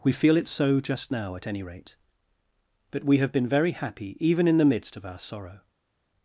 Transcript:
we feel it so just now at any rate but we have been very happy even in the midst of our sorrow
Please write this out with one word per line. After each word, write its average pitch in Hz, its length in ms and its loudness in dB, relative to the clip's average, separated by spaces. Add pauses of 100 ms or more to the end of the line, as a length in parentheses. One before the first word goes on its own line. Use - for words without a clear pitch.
we 139 80 2
feel 156 260 4
it 165 100 -2
so 139 320 0
just 135 340 -6
now 104 240 -6
at 90 120 -10
any 101 160 -6
rate 90 340 -16 (920)
but 143 120 -6
we 143 160 6
have 135 140 0
been 123 160 0
very 151 240 2
happy 104 480 -10
even 170 260 4
in 160 100 6
the 156 80 6
midst 123 300 2
of 98 100 -14
our 90 140 -12
sorrow 101 440 -14 (640)